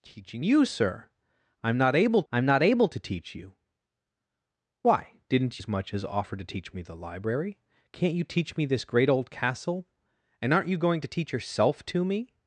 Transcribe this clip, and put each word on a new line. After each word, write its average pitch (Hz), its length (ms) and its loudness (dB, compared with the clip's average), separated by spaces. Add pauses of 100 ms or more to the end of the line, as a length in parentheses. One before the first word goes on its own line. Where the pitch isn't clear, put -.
"Teaching 117 420 -10
you, 269 220 6
sir! - 440 -2 (540)
I'm 117 140 2
not 131 180 4
able 220 360 4
I'm 120 140 2
not 139 160 4
able 226 260 4
to - 120 -6
teach - 360 -8
you!" 95 200 -16 (1300)
"Why, - 460 0
didn't 127 340 0
as - 120 -12
much 101 260 -4
as 98 100 -4
offer 101 320 -4
to 95 80 -10
teach - 280 -12
me 92 100 -10
the 85 140 -14
library? 110 640 -6 (340)
Can't 170 220 0
you 175 100 -2
teach - 320 -2
me 156 100 0
this 131 180 -2
great 123 240 2
old 131 220 0
castle? 175 560 -4 (540)
And 123 120 0
aren't 165 160 2
you 185 100 -2
going 170 220 0
to 135 80 -10
teach - 240 -4
yourself 123 540 0
to 180 180 -2
me?" 202 280 -4 (140)